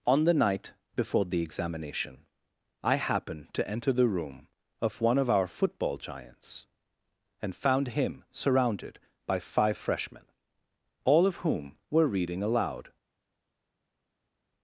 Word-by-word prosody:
On 135 +5 +6
the 170 +2 +6
night 100 - +1 0.2
before 100 - +1
the 90 -2 -1
examination 80 -5 -4 0.6
I - - +4
happened 75 -2 -3
to - - 0
enter 115 +5 0
the 125 0 +5
room 80 - -4 0.3
of - - -1
one 115 +3 +4
of 135 -2 +1
our 95 -4 +4
football 85 - -2
giants, 60 -2 -11 0.7
and 95 -4 -5
found 135 +2 +2
him 135 +2 -2
surrounded 130 -6 +1 0.3
by - - +1
five 105 0 +1
freshmen, - - -3 0.8
all 160 +8 +7
of 195 - -1
whom 75 - -2
were 160 +1 +5
reading 90 -5 -2
aloud. 115 +3 -1
105 Hz, 125 wpm, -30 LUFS, 85-135 Hz, 0.8 s, all